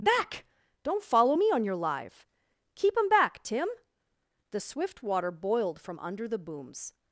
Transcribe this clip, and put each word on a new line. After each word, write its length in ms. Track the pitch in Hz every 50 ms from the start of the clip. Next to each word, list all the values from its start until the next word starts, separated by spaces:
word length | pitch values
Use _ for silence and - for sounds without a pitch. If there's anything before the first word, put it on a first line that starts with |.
| 214
back! 420 | 403 466 494 392 - - - - _ _ _ _ _ _ _ _
Don't 200 | 277 370 415 403
follow 320 | - 247 226 240 254 294
me, 140 | 330 415 440
on 120 | 381 247 220
your 120 | 196 190
live! 500 | 175 170 156 143 135 120 104 _ - _ _ _ _ _ _ _ _ _ _ _
Keep 220 | - - 403 415
'em 100 | 466 415
back, 360 | 381 427 415 294 175 - - _
Tim!" 240 | - 214 247 330 427 494 - _ _ _ _ _ _ _ _ _ _ _ _ _ _
The 80 | -
swift 460 | 208 - - - 277 349 381 - - 262
water 280 | 208 190 185 175 180
boiled 480 | 175 156 180 196 220 240 214 180 156 156
from 180 | - - 170 -
under 280 | - 170 196 202 233
the 100 | 226 226
booms. 560 | 208 160 165 156 143 135 123 - - - - _ _ _ _